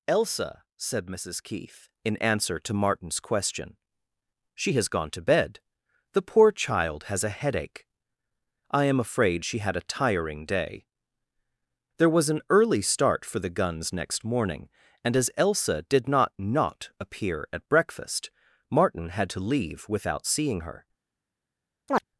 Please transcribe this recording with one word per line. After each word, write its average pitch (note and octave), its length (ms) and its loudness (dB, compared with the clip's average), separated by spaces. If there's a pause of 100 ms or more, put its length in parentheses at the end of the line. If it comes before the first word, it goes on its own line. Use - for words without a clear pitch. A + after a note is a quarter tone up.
'Elsa?' E3 560 0 (140)
said F#2+ 320 -4
Missus F#2 320 -8
Keith - 460 -12 (160)
in A2 140 -2
answer G#2+ 400 0
to - 160 -6
Martin's G2+ 460 0
question. - 580 -4 (760)
'She - 180 -2
has A2+ 140 2
gone D#2+ 240 -2
to F2+ 100 -10
bed. A2 380 2 (540)
The G3 100 2
poor A3 280 6
child E2 540 -2
has G2 180 -2
a G#2+ 140 -4
headache. G2+ 500 -4 (840)
I C#3+ 140 2
am C3+ 140 4
afraid F#2+ 460 2
she - 140 -4
had G2+ 180 -2
a - 100 -8
tiring E2 600 -2
day.' F#2+ 380 -4 (1120)
There E3 120 6
was D#3 220 4
an D3+ 180 -2
early G3 320 6
start A2+ 420 2
for - 140 -6
the F#2 140 -2
guns F2 420 -2
next E2+ 300 -6
morning, A2 460 -2 (340)
and A#2+ 120 0
as B2+ 220 2
Elsa D3 460 0
did C3 260 2
not C#3 300 2
not G#2 600 -2
appear F2 540 -6
at E2+ 160 -10
breakfast - 640 0 (420)
Martin B2 380 0
had F#2+ 220 -2
to F#2 100 -8
leave G2+ 480 -4
without F2+ 380 -4
seeing C3+ 340 -2
her. - 280 -12 (1300)